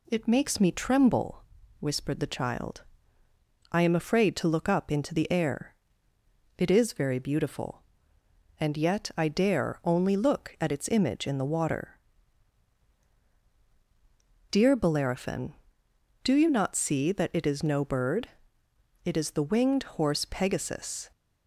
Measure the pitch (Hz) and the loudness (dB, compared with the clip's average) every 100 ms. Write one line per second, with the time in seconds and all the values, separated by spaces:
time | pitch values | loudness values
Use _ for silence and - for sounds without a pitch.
0 | - 226 226 240 285 - 185 - - 269 | -4 -4 2 2 0 2 2 2 0 4
1 | 254 123 - - - - - - 147 - | 6 4 -2 -10 -20 -20 -20 -8 -6 -4
2 | - 139 151 - 127 - - - - - | -6 -4 -4 -4 -4 -4 -8 -12 -20 -20
3 | _ _ _ _ _ _ _ 170 170 170 | _ _ _ _ _ _ _ 2 4 2
4 | - 226 202 - 170 156 - 185 - 147 | 2 2 2 2 0 0 0 -2 0 -4
5 | 139 165 - 180 156 - - _ _ _ | -2 -2 0 0 0 -4 -10 _ _ _
6 | _ _ _ _ _ - 180 190 226 - | _ _ _ _ _ -4 4 4 4 -2
7 | 139 127 135 151 147 - - - _ _ | -2 -2 -2 -2 -2 -6 -10 -10 _ _
8 | _ _ _ _ _ _ 156 151 160 208 | _ _ _ _ _ _ -4 0 -2 -2
9 | - - 156 151 196 160 117 - 170 170 | -6 -4 -2 0 0 0 -2 -4 0 2
10 | 185 196 269 254 - - 156 143 - 226 | 2 2 2 0 -6 -6 -4 -4 0 2
11 | 151 95 - 139 135 160 160 - - _ | 2 0 -4 -4 -2 -2 -2 -4 -8 _
12 | _ _ _ _ _ _ _ _ _ _ | _ _ _ _ _ _ _ _ _ _
13 | _ _ _ _ _ _ _ _ _ _ | _ _ _ _ _ _ _ _ _ _
14 | _ _ _ _ _ 202 247 269 170 151 | _ _ _ _ _ 4 4 4 2 2
15 | 135 127 - 123 127 - _ _ _ _ | 0 -2 -6 -6 -8 -12 _ _ _ _
16 | _ _ - 277 320 254 180 - - 143 | _ _ 2 4 4 2 0 -2 -2 0
17 | 151 202 175 170 156 143 156 143 143 131 | 0 0 -2 0 -2 0 0 0 -2 -2
18 | 127 185 - _ _ _ _ _ _ _ | -2 -2 -6 _ _ _ _ _ _ _
19 | 180 160 151 - 147 220 254 269 - - | -4 -2 -2 -4 0 2 2 0 -2 -2
20 | 151 151 - - 190 185 - - - - | -2 -2 -6 -2 -2 -2 -4 -10 -10 -12
21 | - _ _ _ | -14 _ _ _